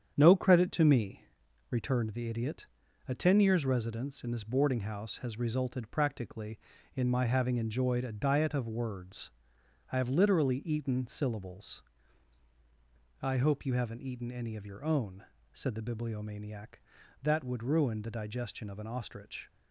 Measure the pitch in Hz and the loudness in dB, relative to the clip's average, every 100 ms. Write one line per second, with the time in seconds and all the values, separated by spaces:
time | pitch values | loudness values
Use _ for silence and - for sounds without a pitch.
0 | _ - 151 190 - 175 180 - 156 131 | _ 6 8 8 6 6 6 4 6 6
1 | 98 95 _ _ _ _ _ 120 - 127 | 2 -8 _ _ _ _ _ -4 0 -2
2 | 110 107 117 113 123 - - _ _ _ | -2 -4 -6 -4 -4 -6 -16 _ _ _
3 | - 123 180 208 196 185 135 127 113 113 | -8 2 4 6 6 4 2 0 0 -4
4 | 139 - 120 117 104 131 143 120 101 104 | -6 -6 -4 -4 0 2 2 2 -2 -6
5 | 110 - 123 107 120 123 127 127 110 - | -8 -6 -6 -2 -2 0 -2 -4 -4 0
6 | 147 - 117 - 107 110 - - _ - | 0 -2 -8 -8 -10 -10 -16 -20 _ -2
7 | 123 123 123 131 123 123 113 110 127 123 | 2 2 2 2 2 0 0 0 0 0
8 | 127 107 135 143 156 143 113 110 117 98 | -2 -2 2 2 2 0 -2 -2 -4 -4
9 | 90 - - _ _ _ _ _ _ 131 | -10 -14 -14 _ _ _ _ _ _ -2
10 | 123 143 202 180 139 131 - 151 143 127 | 0 2 4 4 2 0 -2 -2 0 -2
11 | 127 - 131 110 92 90 - - _ _ | -2 -2 -2 -2 -8 -12 -14 -14 _ _
12 | _ _ _ _ _ _ _ _ _ _ | _ _ _ _ _ _ _ _ _ _
13 | _ _ 135 131 143 143 135 123 117 117 | _ _ -2 2 2 2 0 0 -2 -6
14 | 131 123 120 123 117 107 101 98 147 151 | -8 -6 -6 -6 -6 -6 -10 -6 0 0
15 | 104 92 - _ _ - 135 110 107 113 | -2 -10 -20 _ _ -6 -4 -4 -6 -4
16 | 117 107 107 104 104 104 107 - _ - | -4 -4 -6 -8 -8 -10 -14 -20 _ -20
17 | - - 143 156 131 123 117 160 135 110 | -20 -6 -2 0 -2 -4 0 2 2 0
18 | 107 110 104 120 120 - 104 98 107 123 | -4 -6 -6 -6 -6 -8 -8 -8 -6 -6
19 | 107 104 101 - - _ _ | -6 -12 -12 -14 -14 _ _